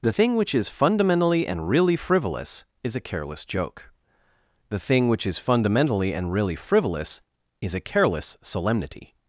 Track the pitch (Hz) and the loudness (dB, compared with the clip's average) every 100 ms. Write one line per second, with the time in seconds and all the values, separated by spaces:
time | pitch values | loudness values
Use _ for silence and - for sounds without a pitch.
0 | 117 110 233 233 202 131 101 - 147 202 | 0 2 2 2 0 0 -2 2 2 4
1 | 196 175 170 170 - 87 80 139 180 170 | 2 4 2 2 0 -4 2 2 4 0
2 | - 185 110 65 - - - _ 120 117 | 0 0 0 -4 -6 -10 -12 _ -6 -6
3 | - 87 73 78 - 95 87 - - _ | -6 -6 -6 -10 -6 -4 -4 -8 -20 _
4 | _ _ _ _ _ _ _ 101 - 127 | _ _ _ _ _ _ _ -8 0 2
5 | 123 113 98 87 - 120 104 110 147 101 | 4 2 0 -4 0 2 4 2 2 0
6 | 95 80 90 95 101 80 - 214 135 80 | 0 -2 -2 0 0 -4 0 2 2 -4
7 | 76 - _ _ _ _ 98 90 - 208 | -6 -10 _ _ _ _ -6 -6 -2 2
8 | 156 78 - - - 98 95 113 73 - | 2 0 -6 -8 -6 -2 0 -2 -4 -12
9 | - _ | -20 _